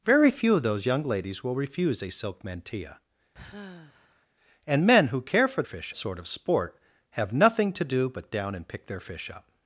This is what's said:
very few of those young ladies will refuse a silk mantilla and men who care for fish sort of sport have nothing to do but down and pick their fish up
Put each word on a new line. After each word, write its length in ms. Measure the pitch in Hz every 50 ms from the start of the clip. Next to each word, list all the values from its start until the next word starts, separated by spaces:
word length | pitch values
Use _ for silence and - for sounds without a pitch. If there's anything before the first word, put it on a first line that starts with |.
| _
very 280 | - 254 294 302 277
few 240 | - - - 226 220
of 80 | 165 117
those 240 | 110 104 101 95
young 160 | 123 127 143 151
ladies 400 | 139 110 95 90 95 95 - -
will 100 | 123 127
refuse 480 | 135 143 139 - - 180 165 117 -
a 80 | 101 92
silk 340 | - - - 104 92 _ -
mantilla 560 | 98 90 87 - - - 104 82 73 - - _ _ _ _ _ _ _ - - - 196 208 202 190 180 170 160 147 _ _ _ _ _ _ _ _ _ _ _ _ _ _ _
and 200 | - 143 143 170
men 220 | 214 254 220 160
who 120 | 120 135 131
care 280 | 123 - - 208 262
for 140 | 254 - - 127
fish 280 | - - 87 - - -
sort 240 | - - 110 92 87
of 80 | 87
sport 540 | - - - _ - 175 120 87 85 _ _ _ _ _ _ _ _
have 220 | _ - 107 95
nothing 400 | 113 139 196 226 226 - 208 196 185
to 100 | - 160
do 240 | 139 135 127 127 131
but 240 | 127 - - _
down 240 | - 104 98 101 98
and 140 | 87 82 -
pick 180 | - 107 _
their 140 | - 101 90
fish 280 | - - 90 80 - -
up 220 | - - _ _ _ _ _